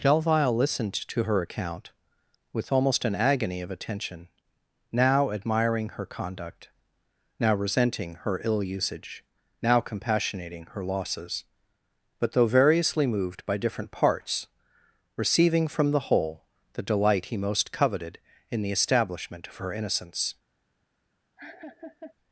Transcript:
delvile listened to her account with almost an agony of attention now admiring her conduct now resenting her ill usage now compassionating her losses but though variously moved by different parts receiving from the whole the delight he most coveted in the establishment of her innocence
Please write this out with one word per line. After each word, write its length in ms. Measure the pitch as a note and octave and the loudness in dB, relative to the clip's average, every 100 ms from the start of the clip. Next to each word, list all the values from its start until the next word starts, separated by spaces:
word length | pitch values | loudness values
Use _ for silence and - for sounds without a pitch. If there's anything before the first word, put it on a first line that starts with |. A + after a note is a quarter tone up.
delvile 540 | C3+ D#3 D#3+ D#3 C#3 | 6 4 4 4 4
listened 400 | A#2 C#3+ - G#2+ - - | 4 2 0 -2 -4 -4
to 160 | - | -2
her 180 | G#2+ G#2 | 2 0
account 480 | F2 - F2+ E2+ - _ _ _ _ _ _ | 0 -4 -4 -6 -10 _ _ _ _ _ _
with 180 | A#2 - | -6 0
almost 340 | C3 C3+ B2 | 2 2 0
an 80 | A#2 | -2
agony 480 | F#2+ A#2+ C#3 G2+ F2+ | 0 2 2 -2 -4
of 80 | F2+ | -6
attention 600 | F#2 - G2+ - E2+ E2+ _ _ _ _ _ _ | -8 -6 -6 -8 -10 -16 _ _ _ _ _ _
now 380 | A#2 B2+ C#3 C#3 | 2 4 4 0
admiring 600 | G#2 A2+ A2 A#2 A2+ A2 | -2 0 0 2 0 -4
her 180 | - F#2+ | -8 -10
conduct 640 | - F#2 F#2 E2+ - - _ _ _ _ _ _ _ | -6 -8 -6 -10 -12 -20 _ _ _ _ _ _ _
now 140 | A2+ | 2
resenting 640 | G2+ G2+ - B2 A#2 F2 E2 | 2 0 2 0 0 -8 -6
her 160 | - F2+ | -4 -2
ill 200 | A2+ G#2+ | 0 0
usage 600 | F#2+ F#2+ - E2 - - _ _ _ _ | -2 -4 -6 -6 -12 -18 _ _ _ _
now 180 | A#2 A#2+ | 4 4
compassionating 880 | - G#2 A#2+ G#2+ - G2 F2 E2+ E2 | 2 -6 -2 0 -2 -6 -8 -10 -10
her 120 | G#2 | -6
losses 600 | F#2 F#2+ F2+ - F2 - _ _ _ _ _ _ _ _ | -2 -2 -4 -8 -8 -10 _ _ _ _ _ _ _ _
but 140 | A#2 | 0
though 160 | B2+ A#2 | 4 6
variously 580 | B2+ C#3+ E3 E3 D#3 | 6 6 4 0 0
moved 400 | C3+ G#2+ F#2 - | 0 0 -2 -4
by 120 | - G2+ | -6 -2
different 340 | A2 - - | -2 -4 -10
parts 560 | - C#3 F2 - - - _ _ _ _ _ _ - | 2 2 2 -4 -8 -8 _ _ _ _ _ _ -4
receiving 500 | A2 - E3+ E3 D#3+ | 0 4 4 4 0
from 240 | - D3 | 2 2
the 160 | D3 - | 2 2
whole 380 | G#2 D#2+ D#2+ _ _ _ | 2 2 -8 _ _ _
the 160 | - G2+ | -10 0
delight 360 | G#2 G#2 G2 | 4 4 4
he 120 | - G#2+ | 0 -4
most 340 | G2+ G#2 - | -2 -2 -4
coveted 460 | - C#3 G2 E2+ - _ _ _ | 0 0 0 -8 -12 _ _ _
in 140 | A#2 | -4
the 80 | G2+ | -2
establishment 760 | G2 - B2+ G#2 F2+ - F2 - | -2 2 2 2 -4 -10 -12 -14
of 80 | - | -8
her 140 | F#2 | -6
innocence 600 | G#2 G#2 - F2 - - - _ _ _ _ _ _ _ _ _ _ D4 - D4+ _ D#4+ _ D#4+ _ _ | -6 -4 -6 -6 -8 -8 -8 _ _ _ _ _ _ _ _ _ _ -20 -18 -20 _ -20 _ -20 _ _